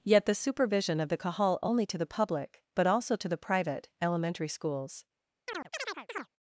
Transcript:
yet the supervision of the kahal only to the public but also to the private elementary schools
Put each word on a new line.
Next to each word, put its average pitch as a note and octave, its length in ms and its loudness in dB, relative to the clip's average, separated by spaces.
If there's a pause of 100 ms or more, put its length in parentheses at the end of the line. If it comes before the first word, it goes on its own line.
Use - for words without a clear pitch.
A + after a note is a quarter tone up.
yet G3+ 220 6
the G#3 100 2
supervision G3+ 640 0
of D#3 100 -2
the E3 80 0
kahal F#3 460 0
only A#3 260 2
to F3 100 -8
the E3 80 0
public - 580 -4 (100)
but F3+ 140 2
also A3+ 300 2
to - 100 -6
the E3+ 100 0
private F3+ 520 -2 (100)
elementary E3+ 480 0
schools C#3 560 -6 (1500)